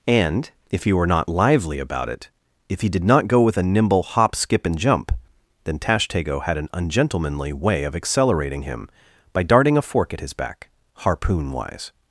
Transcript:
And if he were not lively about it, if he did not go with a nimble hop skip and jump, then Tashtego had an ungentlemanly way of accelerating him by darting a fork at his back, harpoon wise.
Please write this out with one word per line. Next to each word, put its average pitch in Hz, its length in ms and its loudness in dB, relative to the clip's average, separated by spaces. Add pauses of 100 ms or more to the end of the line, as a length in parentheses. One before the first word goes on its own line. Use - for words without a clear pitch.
And 110 420 0 (200)
if 98 140 -4
he 101 100 2
were 87 140 2
not 87 220 2
lively 90 500 2
about 65 300 -6
it, - 200 -12 (400)
if 95 120 -4
he 110 80 0
did 87 140 -2
not 120 240 4
go 120 140 4
with 113 160 4
a 92 60 0
nimble 95 400 4
hop - 320 0
skip - 300 -2
and 82 120 0
jump, 101 340 0 (540)
then 78 120 -4
Tashtego 76 640 -2
had 82 160 -4
an 73 160 -6
ungentlemanly 80 800 -2
way 78 300 -2
of 73 120 -6
accelerating 78 680 0
him 64 260 -10 (440)
by 92 100 0
darting 135 340 6
a 143 40 2
fork - 320 -2
at - 60 -10
his - 140 -10
back, - 360 -10 (260)
harpoon 82 560 0
wise. - 400 -10 (180)